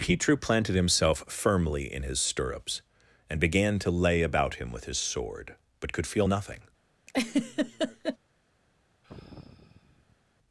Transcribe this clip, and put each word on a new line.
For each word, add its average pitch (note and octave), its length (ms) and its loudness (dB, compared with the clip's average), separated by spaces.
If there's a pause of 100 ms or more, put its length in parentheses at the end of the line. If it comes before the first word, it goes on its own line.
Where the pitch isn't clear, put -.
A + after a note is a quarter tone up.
Petru E3 340 2
planted A2+ 380 2
himself F2 540 4
firmly D#2+ 560 2 (100)
in C#2 80 -6
his C2+ 180 -4
stirrups, - 640 -4 (480)
and D#2+ 100 -4
began F#2+ 380 4
to F#2+ 140 0
lay F2 320 4
about C#2+ 320 0
him B1 160 -8
with A#1 140 -12
his C2+ 120 -6
sword, G#1+ 580 -6 (240)
but - 140 -8
could G2+ 140 -4
feel G2+ 200 2
nothing. G2 440 -2 (3750)